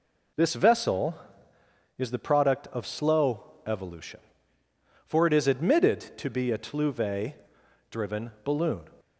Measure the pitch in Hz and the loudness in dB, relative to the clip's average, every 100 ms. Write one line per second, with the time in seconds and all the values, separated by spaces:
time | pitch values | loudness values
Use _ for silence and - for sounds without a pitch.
0 | _ _ _ - 131 120 190 233 - 92 | _ _ _ -2 0 4 4 4 2 0
1 | 135 165 - - _ _ _ _ _ - | -2 -6 -18 -20 _ _ _ _ _ -8
2 | 123 120 - 147 143 131 - - - - | -4 -4 0 4 4 0 -4 -8 -8 -2
3 | 151 160 139 107 - - - 104 95 85 | 2 2 2 -2 -10 -12 -6 -6 -6 -12
4 | - - _ _ _ _ _ _ _ _ | -14 -18 _ _ _ _ _ _ _ _
5 | _ 160 165 151 135 127 170 330 175 98 | _ 2 4 4 2 0 2 4 4 2
6 | - - 143 123 123 110 - 147 151 117 | -8 -8 -6 -2 -2 -2 -4 -4 -2 0
7 | 104 101 117 143 _ _ _ _ _ 113 | -2 -2 -4 -8 _ _ _ _ _ -6
8 | 104 107 117 - - 147 170 95 76 - | -4 -4 -8 -10 -4 -2 -2 -4 -10 -20
9 | _ | _